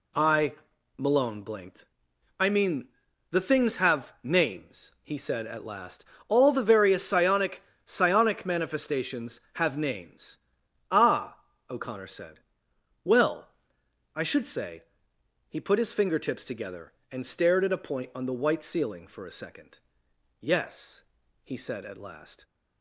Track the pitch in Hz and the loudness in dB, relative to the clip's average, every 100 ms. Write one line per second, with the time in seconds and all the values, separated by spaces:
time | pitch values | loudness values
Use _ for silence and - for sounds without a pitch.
0 | _ - 156 151 151 - _ _ _ - | _ 0 4 4 2 -4 _ _ _ -4
1 | 139 143 123 104 101 104 92 - - _ | 0 2 0 -6 -10 -10 -12 -18 -20 _
2 | _ _ _ - 190 202 196 143 - _ | _ _ _ -2 0 2 0 -2 -6 _
3 | _ _ _ 180 185 269 240 - 180 151 | _ _ _ -2 2 4 4 4 2 2
4 | - _ 120 180 139 90 - - - _ | -4 _ 0 2 2 -2 -14 -14 -14 _
5 | - 147 - 123 113 113 107 101 90 - | -10 -6 -4 -4 -6 -10 -10 -10 -10 -14
6 | - - - 226 277 262 214 220 202 185 | -14 -20 0 6 6 6 6 6 6 4
7 | - 190 180 196 190 - _ _ - - | 2 4 4 2 0 -6 _ _ -4 2
8 | 180 196 226 196 180 175 156 151 - 139 | 4 4 2 0 -4 -4 -2 -4 -2 -2
9 | 120 123 117 - _ - 160 139 147 104 | -2 -6 -8 -10 _ -2 -2 0 -4 -4
10 | 85 - - - _ _ _ _ _ 190 | -12 -16 -16 -16 _ _ _ _ _ 4
11 | 233 131 - - _ _ _ 123 - 104 | 4 4 -2 -18 _ _ _ -10 -8 -10
12 | 95 - 85 76 _ _ _ _ _ _ | -10 -10 -12 -18 _ _ _ _ _ _
13 | - 240 156 82 - _ _ _ _ _ | 2 4 4 0 -14 _ _ _ _ _
14 | _ 151 160 285 208 - 95 82 _ _ | _ -6 0 0 0 -2 -4 -10 _ _
15 | _ _ _ _ _ 151 - 202 226 - | _ _ _ _ _ -10 0 2 2 2
16 | 196 156 143 131 - 113 101 90 80 _ | 0 0 -2 -4 -6 -6 -8 -10 -16 _
17 | _ 131 123 - 170 185 190 185 - 135 | _ -4 -2 2 2 2 0 -4 -4 -8
18 | 127 131 127 127 147 160 - 175 123 87 | -8 -8 -6 -2 0 0 0 0 -2 -6
19 | 87 - 92 - 92 - - - _ _ | -14 -14 -10 -10 -10 -16 -20 -20 _ _
20 | _ _ _ _ 117 170 - - - - | _ _ _ _ -2 -2 -2 -8 -10 -10
21 | _ _ _ _ _ 123 - 107 101 98 | _ _ _ _ _ -6 -4 -6 -10 -14
22 | 98 78 78 - - _ _ _ | -14 -14 -16 -16 -18 _ _ _